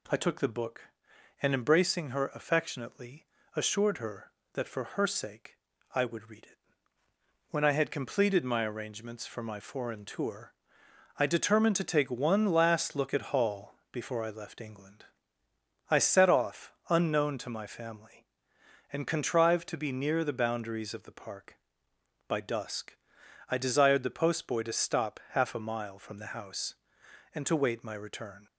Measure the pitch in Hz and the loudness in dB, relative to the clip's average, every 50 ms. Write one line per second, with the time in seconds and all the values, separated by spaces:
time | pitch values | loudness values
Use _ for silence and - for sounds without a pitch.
0 | _ - - 135 - 175 156 - 151 123 107 120 117 117 - - - - _ _ | _ -2 -2 0 0 -2 0 0 -4 -2 -2 -4 -6 -6 -8 -14 -20 -20 _ _
1 | _ _ - - - - _ _ - 139 139 127 120 139 156 170 185 - - 180 | _ _ -20 -20 -20 -20 _ _ 0 0 0 0 4 4 4 4 4 2 -2 -4
2 | 156 135 120 139 135 - - - - - 180 165 160 - - 135 120 113 _ - | -6 -4 -2 -2 -2 -2 -4 -12 -2 0 0 0 0 -2 -10 -10 -10 -12 _ -14
3 | 123 120 135 156 _ _ _ _ _ _ - 156 139 - - 202 208 208 185 - | -16 -16 -16 -20 _ _ _ _ _ _ -6 -2 -2 0 0 2 0 0 0 -2
4 | 117 107 101 95 - _ _ _ _ _ _ - 127 - - 131 120 - - - | -6 -8 -8 -10 -16 _ _ _ _ _ _ -6 -6 -4 -6 -6 -6 -4 -2 -2
5 | 202 190 - - - 107 104 117 _ - _ _ _ _ _ _ _ _ - 131 | -2 0 -2 -6 -6 -8 -12 -16 _ -20 _ _ _ _ _ _ _ _ -2 -2
6 | 127 117 117 110 107 107 110 104 - - _ _ _ _ _ _ _ _ _ _ | -2 -2 -4 -10 -12 -14 -20 -20 -20 -20 _ _ _ _ _ _ _ _ _ _
7 | _ _ _ _ _ _ _ _ _ _ - 151 147 147 139 147 151 139 - 147 | _ _ _ _ _ _ _ _ _ _ 0 4 4 4 4 4 0 0 0 -6
8 | 131 - - - 202 202 190 175 131 127 120 117 113 107 107 107 107 107 104 104 | -6 -2 2 2 2 4 4 2 0 2 0 0 0 -2 -4 -6 -10 -10 -12 -12
9 | 110 120 120 113 - - - 123 117 113 107 104 - - - 135 123 120 113 104 | -12 -12 -12 -12 -12 -10 -8 -6 -6 -6 -6 -8 -10 -8 -6 -6 -4 -4 -6 -8
10 | 104 - - - 147 117 101 107 120 - _ _ _ _ _ _ - - - - | -10 -10 -6 -4 -4 -4 -4 -8 -16 -18 _ _ _ _ _ _ -20 -20 -20 -20
11 | - _ _ - 147 139 165 165 - - 208 220 220 226 196 - 190 - - 156 | -20 _ _ -2 0 2 2 0 2 2 2 4 4 4 2 2 -2 2 2 2
12 | 139 123 123 117 135 160 190 208 214 202 165 165 165 170 170 160 - - - 139 | 2 2 -2 0 2 2 4 4 2 4 4 6 6 6 4 2 0 -4 -2 -2
13 | 135 - - 139 - - - 131 120 110 104 98 98 - _ _ _ _ - 123 | -2 0 0 -2 -2 0 2 2 2 2 0 -4 -12 -18 _ _ _ _ -10 -8
14 | 110 - 131 117 113 110 104 110 104 101 - - 117 110 110 101 98 98 101 _ | -6 -4 -4 -4 -4 -6 -8 -10 -12 -14 -12 -14 -14 -14 -14 -18 -20 -20 -20 _
15 | - - _ _ _ _ _ _ _ _ _ _ _ _ _ _ _ _ 156 143 | -20 -20 _ _ _ _ _ _ _ _ _ _ _ _ _ _ _ _ 2 2
16 | - - - 185 185 180 160 131 117 101 - - - - _ _ _ - 170 170 | 4 4 6 6 8 8 6 4 4 0 -6 -14 -20 -20 _ _ _ 2 2 2
17 | 175 160 151 151 147 147 143 123 - 123 117 110 107 98 - - 117 113 113 104 | 4 4 2 2 2 2 -2 -6 -6 -8 -8 -8 -8 -10 -10 -10 -10 -10 -10 -12
18 | 107 - - - _ _ _ _ _ _ _ _ _ - - - _ _ - 143 | -16 -20 -20 -20 _ _ _ _ _ _ _ _ _ -20 -20 -20 _ _ -4 -4
19 | 139 - - 156 139 - - 165 165 170 175 170 - - - 139 156 143 127 131 | 0 0 0 0 0 6 6 8 8 8 6 4 0 -6 -6 -4 -4 -2 -2 0
20 | 139 147 160 165 160 147 135 120 123 120 120 120 113 113 113 113 110 104 - 110 | 0 0 2 2 0 0 0 0 0 2 2 -2 -4 -4 -4 -4 -4 -6 -8 -10
21 | _ - - - - 113 101 98 _ - - _ _ _ _ _ _ _ _ _ | _ -14 -18 -14 -12 -12 -12 -12 _ -20 -20 _ _ _ _ _ _ _ _ _
22 | _ _ _ _ _ _ 113 107 104 110 117 107 98 - - - - - - _ | _ _ _ _ _ _ -4 -4 -2 -2 -4 -4 -4 -6 -10 -10 -10 -12 -20 _
23 | _ _ _ _ - - - - - - 131 127 123 131 117 143 139 139 139 139 | _ _ _ _ -20 -20 -20 -20 -6 -4 -4 -2 -2 2 4 6 6 6 6 4
24 | 127 127 - - 165 170 165 - - - 131 113 110 113 110 - - - - 131 | 2 -2 -2 2 2 2 2 0 -4 -2 -2 -2 -2 -2 -2 -4 -2 0 0 0
25 | 113 107 _ - - - - 139 127 - - 117 110 110 110 113 107 101 95 101 | 0 -2 _ -12 -20 -4 0 0 0 0 -2 -6 -6 -4 -4 -4 -6 -8 -10 -16
26 | - - 107 101 104 101 107 117 104 98 - - - - - _ _ _ _ _ | -16 -14 -14 -12 -12 -10 -10 -10 -10 -10 -10 -8 -10 -10 -10 _ _ _ _ _
27 | - - - - _ _ _ 160 143 - 175 147 135 123 117 110 - 110 107 104 | -20 -20 -20 -20 _ _ _ -8 -2 0 2 2 2 0 0 -2 -6 -10 -10 -8
28 | 104 104 - - 117 104 98 101 104 _ _ | -10 -12 -10 -10 -12 -12 -12 -16 -20 _ _